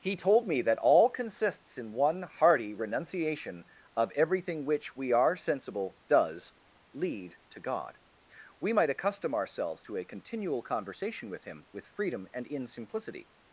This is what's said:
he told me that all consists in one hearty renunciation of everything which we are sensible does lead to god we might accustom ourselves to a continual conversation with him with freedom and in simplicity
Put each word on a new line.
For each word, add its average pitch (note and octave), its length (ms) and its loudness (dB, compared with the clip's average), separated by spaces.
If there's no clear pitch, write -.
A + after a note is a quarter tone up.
he G3 140 -2
told G#3+ 320 4
me C#3 160 0
that A2+ 160 4
all E3+ 320 8
consists - 640 -6
in A2+ 140 -8
one D3 320 0
hearty D3 500 4
renunciation A2+ 920 -4
of A2+ 200 2
everything E3 500 0
which D3 300 -2
we C3 160 -2
are C3 240 4
sensible G#2+ 720 -4
does F2 460 2
lead B2 440 -6
to - 80 -16
god F#2+ 400 -6
we G#3 140 -2
might F#3 160 4
accustom D#3+ 460 -2
ourselves F#2 480 -4
to G#2 140 -8
a F#2 80 -4
continual C#3+ 580 -6
conversation G#2+ 680 -6
with F2 140 -10
him D#2 300 -14
with G2+ 120 -12
freedom B2 480 -6
and B2 140 -8
in C#3 180 -6
simplicity A#2 640 -10